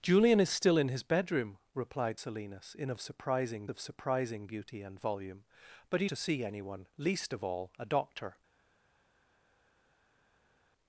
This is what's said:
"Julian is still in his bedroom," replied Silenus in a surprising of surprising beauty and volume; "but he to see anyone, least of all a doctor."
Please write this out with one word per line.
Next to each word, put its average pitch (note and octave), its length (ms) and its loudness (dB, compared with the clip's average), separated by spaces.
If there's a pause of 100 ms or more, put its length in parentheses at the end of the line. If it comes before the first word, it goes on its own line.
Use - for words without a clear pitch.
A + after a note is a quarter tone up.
"Julian G#3+ 380 8
is F#3+ 100 6
still E3+ 300 4
in C#3 100 4
his B2+ 140 -4
bedroom," D3+ 560 0 (160)
replied A#2+ 420 -2
Silenus G#2 600 -10
in C#3 140 -4
a B2+ 100 -2
surprising A#2+ 680 -4
of - 100 -8
surprising A#2+ 680 -4
beauty G#2 380 -8
and G2 180 -14
volume; G2 440 -4 (440)
"but F3+ 100 0
he G3 100 2
to E3 80 -2
see C3 300 -2
anyone, G2 400 -8 (140)
least F3 340 -2
of A#2 100 -6
all F#2 360 -4
a A#2 80 -8
doctor." A2+ 500 -2 (2500)